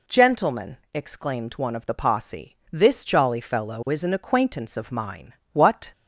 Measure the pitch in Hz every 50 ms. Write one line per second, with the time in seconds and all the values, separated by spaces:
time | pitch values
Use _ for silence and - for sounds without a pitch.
0 | _ _ - 254 247 254 254 - 196 156 123 113 95 - 123 _ _ _ - 151
1 | 143 - - - - 147 131 120 113 117 - - 135 120 113 117 - - 120 -
2 | - 127 110 107 - - - 82 65 - _ _ _ _ - 151 190 247 - -
3 | - - - 160 139 123 120 117 - - - 113 110 107 113 113 120 135 151 151
4 | 175 175 190 190 - - - 247 262 254 - 160 220 214 - 117 110 - 120 117
5 | 110 98 87 85 67 - - _ _ _ _ 147 151 202 226 _ - - _ _
6 | _